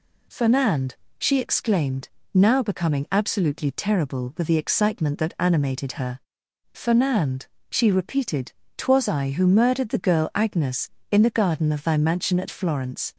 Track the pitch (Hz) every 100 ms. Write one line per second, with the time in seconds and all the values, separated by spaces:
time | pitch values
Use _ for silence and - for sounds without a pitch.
0 | _ _ _ - 226 262 254 147 131 -
1 | - - - 277 - - - 190 139 131
2 | - - - 185 202 262 214 - 170 143
3 | 143 196 214 - 165 147 147 - 208 202
4 | 147 131 127 - 165 160 - - 208 214
5 | 151 147 160 - 180 165 139 131 135 -
6 | 127 123 _ _ _ _ _ - - 233
7 | 269 233 143 131 - _ _ - 226 185
8 | 185 269 - 139 123 _ - - - 269
9 | 247 143 135 139 185 202 240 254 233 196
10 | - 165 156 - 220 175 139 127 - -
11 | _ 208 226 - 190 151 151 151 165 156
12 | 151 175 - 180 - - 175 143 127 117
13 | -